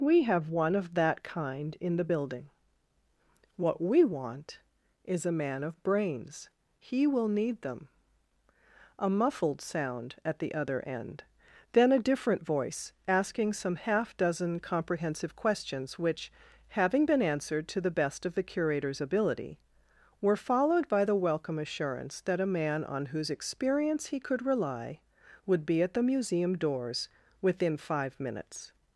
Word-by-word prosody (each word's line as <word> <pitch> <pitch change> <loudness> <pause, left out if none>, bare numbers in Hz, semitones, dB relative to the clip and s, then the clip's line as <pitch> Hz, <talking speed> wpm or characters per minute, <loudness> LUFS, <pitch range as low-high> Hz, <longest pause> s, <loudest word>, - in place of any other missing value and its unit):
We 325 +4 +7
have 175 - +2
one 165 +1 +2
of 185 -4 -1
that 160 -2 +3
kind 150 -1 -6
in 175 -1 -1
the 175 0 -1
building. 140 -5 -2 1.1
What 170 -2 0
we 280 - +7
want 135 - -6 0.4
is 180 -2 -2
a 170 -2 +1
man 140 -3 -3
of 165 +3 -7
brains; 185 - -1 0.3
he 265 +2 0
will 250 -6 +3
need 215 +2 0
them." - - -8 1.1
A 200 - 0
muffled 195 - +1
sound 125 -5 -5
at 160 -2 -3
the - - -4
other 140 -4 -2
end 125 -5 -9 0.5
then 245 +2 +8
a 270 -2 +6
different 230 -8 +1
voice 145 -6 -2 0.2
asking 195 +3 +2
some 195 -4 -2
half 215 +5 0
dozen 170 -1 0
comprehensive 170 -2 -3
questions 140 - -2
which, 165 -2 -1 0.4
having 215 +9 +4
been 300 -4 +4
answered 155 - -1
to 195 - -3
the 185 0 +1
best 155 -5 -1
of 180 -1 -4
the 190 - +1
Curator's 150 -6 -1
ability, 190 +10 0 0.6
were 205 0 +4
followed 285 - +3
by 200 -1 +4
the 210 0 +3
welcome 165 -3 0
assurance 145 -3 -5
that 185 -1 -1
a 190 0 +1
man 155 -2 0
on 140 +1 -5
whose 155 +2 -3
experience 290 - 0
he 285 - -3
could 255 -1 -3
rely 155 - -1 0.5
would 180 -5 +3
be 170 0 +3
at 180 +1 +1
the 240 - +3
museum 195 -9 +2
doors 130 -7 -2 0.3
within 180 -4 +2
five 140 -4 -3
minutes. 120 -6 -8
170 Hz, 150 wpm, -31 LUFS, 150-210 Hz, 1.1 s, then